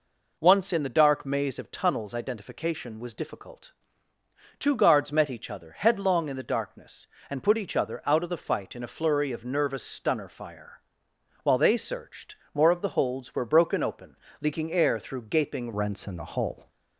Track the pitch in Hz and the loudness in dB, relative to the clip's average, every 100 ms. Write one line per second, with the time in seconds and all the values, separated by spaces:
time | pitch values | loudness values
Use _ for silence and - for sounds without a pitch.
0 | _ _ _ _ 165 196 180 170 139 135 | _ _ _ _ 4 4 4 -2 0 4
1 | 151 147 139 139 143 127 113 - 185 135 | 4 4 -2 -2 -2 -4 -10 -2 0 0
2 | 104 120 120 117 - - 165 160 123 110 | -4 -6 -6 -8 -10 -6 -4 -4 -8 -8
3 | 120 - 151 113 - - - _ _ _ | -10 -6 -8 -8 -14 -16 -20 _ _ _
4 | _ _ _ _ - _ 285 233 185 147 | _ _ _ _ -20 _ 0 4 6 6
5 | 139 151 143 120 - 101 82 - 214 196 | 4 0 0 -4 -8 -10 -10 0 2 2
6 | 190 175 156 135 120 120 104 - - - | 2 2 0 -6 -2 -2 -2 -12 -14 -12
7 | - - - 139 196 220 196 139 101 120 | -14 -20 -8 -2 2 0 0 -2 -2 -4
8 | 139 156 165 170 - 113 98 120 120 - | 0 0 0 -6 -2 -4 -4 -10 -10 -2
9 | 160 147 143 113 117 139 143 131 - - | 0 0 0 -4 -4 -2 -2 -2 -2 0
10 | 156 120 98 - 95 82 78 - _ _ | 0 -2 -6 -12 -12 -12 -20 -20 _ _
11 | _ _ _ _ 147 127 160 233 - 101 | _ _ _ _ 2 4 4 4 0 -4
12 | 76 - - - _ 143 160 170 180 156 | -8 -16 -16 -18 _ 2 4 4 0 0
13 | 127 131 127 139 117 156 165 180 127 - | 0 -2 -4 -4 4 4 4 0 -2 -4
14 | 87 - - - 147 151 160 175 151 113 | -20 -20 -20 -4 -4 -2 -2 2 2 2
15 | - 131 107 160 147 135 120 104 104 98 | -4 -10 0 0 0 -4 -4 -2 -2 -2
16 | - 87 82 - 104 - - _ _ | -6 -6 -6 -4 -4 -6 -18 _ _